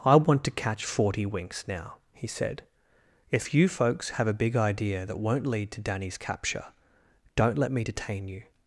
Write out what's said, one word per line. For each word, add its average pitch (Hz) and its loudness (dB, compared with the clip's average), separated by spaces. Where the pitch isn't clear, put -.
"I 135 8
want 156 6
to 131 2
catch - -4
forty 101 2
winks 95 -8
now," 87 -8
he - -10
said. - -4
"If - -2
you 160 8
folks - 0
have 113 0
a 110 2
big 113 0
idea 101 0
that 101 -8
won't 113 0
lead 107 -2
to - -10
Danny's 95 -6
capture, - -6
don't 113 4
let 135 0
me 123 0
detain 104 -6
you." 95 -10